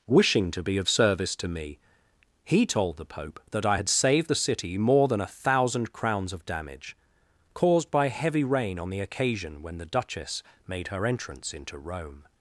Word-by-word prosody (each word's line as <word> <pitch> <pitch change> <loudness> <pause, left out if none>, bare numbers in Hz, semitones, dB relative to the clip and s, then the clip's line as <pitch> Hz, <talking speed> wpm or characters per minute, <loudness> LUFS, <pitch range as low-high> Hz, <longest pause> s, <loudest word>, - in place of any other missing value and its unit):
Wishing 115 - +5
to 90 - -6
be 95 +3 -1
of 95 -3 +1
service - - +3
to - - -5
me, 75 -4 -9 0.6
he 180 +10 +4
told 90 - -1
the - - -12
Pope - - -12
that 110 0 -3
I 105 -1 +4
had 100 -1 -2
saved 150 +4 +4
the 145 - +2
city 90 -7 -1
more 135 +6 +5
than 115 -6 -1
a 95 - -3
thousand 125 -2 +1
crowns 100 -4 -3
of 85 -4 -12
damage, 75 -5 -9 0.6
caused 170 -2 +3
by 140 -1 +3
heavy 155 +3 0
rain 125 -9 -1
on 85 +2 -7
the 95 +1 -5
occasion 100 - -4
when 85 0 -11
the 85 - -10
Duchess 80 - -4 0.2
made 90 -1 -7
her 100 +3 -3
entrance 90 - -5
into 70 - -12
Rome. 75 -3 -11
100 Hz, 190 wpm, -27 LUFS, 85-130 Hz, 0.6 s, Wishing